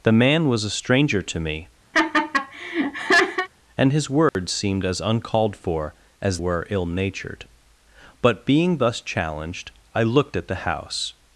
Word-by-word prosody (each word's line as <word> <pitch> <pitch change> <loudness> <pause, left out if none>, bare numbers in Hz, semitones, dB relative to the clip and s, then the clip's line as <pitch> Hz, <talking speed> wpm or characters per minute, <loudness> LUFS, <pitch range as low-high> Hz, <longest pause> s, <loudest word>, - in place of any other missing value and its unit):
The 115 - +5
man 135 +8 +5
was 120 -4 +1
a 105 - -4
stranger 125 -3 +2
to 85 - -6
me, 80 +1 -5 2.1
and 135 +1 +4
his 150 -2 0
words 135 - +2
seemed 95 -2 -1
as 90 -1 -1
uncalled 110 -1 0
for 80 -5 -5 0.3
as 95 -3 -1
were 85 -1 -3
ill 95 -4 -2
natured. 95 +2 -5 0.7
But - - +2
being 165 +5 +3
thus 115 -1 +1
challenged 80 +3 -6 0.2
I 115 +2 +1
looked 120 -2 +2
at 85 -1 -4
the - - -6
house. - - -4
100 Hz, 145 wpm, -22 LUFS, 90-125 Hz, 2.1 s, The